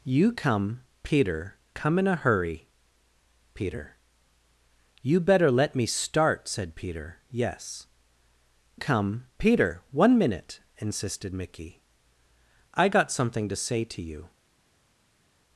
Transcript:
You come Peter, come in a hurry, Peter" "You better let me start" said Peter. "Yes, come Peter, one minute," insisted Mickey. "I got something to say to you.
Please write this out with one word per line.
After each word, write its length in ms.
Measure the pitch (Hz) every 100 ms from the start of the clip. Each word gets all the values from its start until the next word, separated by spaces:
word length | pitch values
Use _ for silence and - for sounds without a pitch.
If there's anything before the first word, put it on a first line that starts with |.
You 280 | 131 131 214
come 500 | 233 151 104 101 120 _ _
Peter, 540 | - 147 104 80 87 - _
come 260 | - 151 175
in 80 | 196
a 80 |
hurry, 540 | 175 131 101 85 76 _ _ _ _ _ _ _ _ _ -
Peter" 420 | 90 78 73 _ _ _ _ _ _ _ _ _ _ _
"You 180 | 123 180
better 300 | 170 190 160
let 240 | 123 151
me 140 | 135 113
start" 600 | - - 156 156 98 -
said 280 | - 90 -
Peter. 460 | 95 80 78 - _
"Yes, 560 | 117 110 - - - - _ _ _ _ _ _ _ _
come 500 | - - 117 101 113 - _
Peter, 420 | 214 226 98 80 _
one 260 | 135 214 247
minute," 440 | 156 85 - - _ -
insisted 580 | 107 - 98 - 98
Mickey. 500 | 92 90 - 82 - _ _ _ _ _ _ _ _ _
"I 140 | - 190
got 220 | 196 165
something 380 | - 120 117 104
to 80 | 98
say 280 | - 117
to 180 | 113 -
you. 260 | 82 76 80 _ _ _ _ _ _ _ _ _ _ _ _